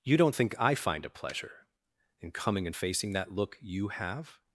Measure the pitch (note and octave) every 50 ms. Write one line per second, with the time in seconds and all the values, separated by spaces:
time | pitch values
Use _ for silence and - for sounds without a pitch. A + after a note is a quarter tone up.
0 | _ B2+ C#3+ D#3+ F3 D3+ C3 - B2 G#2+ - - A#2 B2+ C#3+ - - G2+ D#2+ D2+
1 | - - _ - - C#2 C2+ - - - - - _ _ _ _ _ _ _ _
2 | _ _ _ _ - E2+ - - - A#2 G2+ G2 F2+ E2+ E2 - - F#2 F2+ -
3 | - G#2 G2 F#2+ F#2 - F#2+ G2 G#2 - - _ - F#2+ F2+ G2 G2+ G2+ - -
4 | F#2+ F2+ G2+ C#3+ D#3+ - - _ _ _